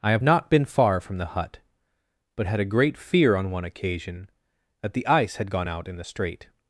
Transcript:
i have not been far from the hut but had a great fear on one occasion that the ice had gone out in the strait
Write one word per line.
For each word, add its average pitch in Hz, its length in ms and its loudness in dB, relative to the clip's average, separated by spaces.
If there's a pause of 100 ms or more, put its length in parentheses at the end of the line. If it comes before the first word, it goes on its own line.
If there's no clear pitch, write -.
i 104 80 4
have 113 120 2
not 156 280 2
been 147 160 4
far 101 360 2
from 95 160 -10
the 90 100 -6
hut - 320 -6 (760)
but 107 120 -2
had 104 120 0
a 101 60 0
great 123 320 0
fear 143 380 4
on 95 160 -2
one 90 140 -4
occasion 90 640 -8 (520)
that 104 120 -6
the 127 140 -4
ice 135 300 0
had 98 140 -6
gone 90 180 -4
out 82 200 -8
in 90 100 -12
the 87 60 -12
strait - 480 -8 (200)